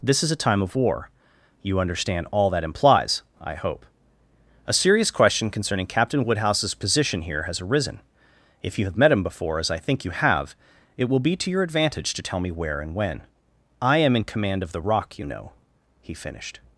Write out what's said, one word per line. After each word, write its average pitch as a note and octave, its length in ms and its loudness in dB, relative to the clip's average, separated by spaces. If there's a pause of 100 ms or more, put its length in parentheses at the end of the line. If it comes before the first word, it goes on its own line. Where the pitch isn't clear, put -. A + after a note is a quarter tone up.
This C#3 200 2
is D#3 80 0
a D#3+ 140 -4
time G2+ 180 4
of F#2 120 -4
war; A2 360 0 (500)
you F#2+ 180 0
understand F2 520 -2
all G2+ 180 2
that F2 140 -2
implies, D#2+ 580 4 (180)
I D2+ 140 -10
hope. - 320 -6 (800)
A - 80 -4
serious G#3 380 4
question A2 400 4
concerning G2 340 -2
Captain A#2 400 2
Woodhouse's G#2+ 480 0
position G#2+ 480 0
here D#2 220 -6
has E2+ 180 -6
arisen. B2 380 -2 (640)
If G2+ 160 -4
you G#2 60 2
have F#2 120 -6
met D3 140 8
him A2 100 4
before E2 380 -4
as D#2+ 100 -4
I E2 80 -2
think C3+ 260 -2
you F#2 80 -4
have E2+ 440 0 (420)
it B2 100 0
will C3 140 2
be E3 160 0
to - 120 -4
your F#3 140 0
advantage D#3 500 -2
to - 80 -8
tell F#2 200 -4
me F2+ 100 -2
where D#2 300 -4
and D#2 120 -8
when. F#2 280 -2 (600)
I C3+ 180 4
am C#3 160 4
in A2 100 0
command G2 360 -2
of F2 120 -6
the F2 80 -6
Rock, G2+ 400 -2
you C#2+ 60 -10
know." A#1 280 -10 (480)
He - 140 -12
finished - 460 -12 (180)